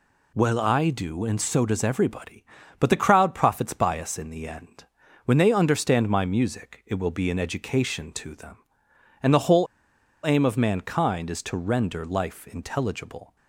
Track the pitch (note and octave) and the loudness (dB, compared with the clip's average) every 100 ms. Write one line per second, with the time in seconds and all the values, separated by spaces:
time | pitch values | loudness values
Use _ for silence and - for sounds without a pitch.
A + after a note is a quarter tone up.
0 | _ _ _ - A#2 A#2 G#2+ B2+ D#3+ C3 | _ _ _ 0 2 2 2 2 2 -2
1 | F2 D#2+ A#2 A2 - C#3 A2+ G#2 A2 C3 | -6 -4 -2 -2 0 0 0 0 0 0
2 | - - - - _ - - - C#3+ F#3+ | -2 -2 -18 -20 _ -20 -20 -2 2 2
3 | - G3 F#3+ - B2 - A#2+ - F#2+ D#2+ | 6 6 4 2 0 2 -8 -2 -2 -2
4 | D#2 - D#2+ D#2+ D#2+ D#2 - - _ _ | -8 -10 -10 -10 -10 -12 -16 -20 _ _
5 | _ _ - C3 G3 G#3+ D#3+ D3 - B2 | _ _ 0 4 6 4 2 2 2 2
6 | G#2+ G2 F#2 G2+ B2 - - - _ G2 | 4 0 2 0 0 -4 -18 -20 _ -4
7 | F2+ E2 F2+ F2+ F2 G2 - C3 B2+ - | -4 -2 -2 -2 -4 -6 -2 -2 -2 -6
8 | D#2 - D#2 D2+ C#2+ - _ _ _ _ | -10 -12 -14 -16 -18 -20 _ _ _ _
9 | _ _ C3 D3 - F3 F3+ _ _ _ | _ _ 2 2 4 2 2 _ _ _
10 | _ _ D#3 C#3+ C#3 A2+ A2+ F#2+ - - | _ _ 0 2 2 2 0 0 -4 -2
11 | D#3 F2 E2+ E2+ - F#2+ F2+ B2 G2+ E2 | 0 -2 -6 -8 -6 -6 -2 0 0 -4
12 | E2 F#2+ F2+ - - G2 - - B2+ - | -4 -4 -4 -8 -14 -12 -6 -4 -4 -6
13 | - - - _ | -12 -16 -18 _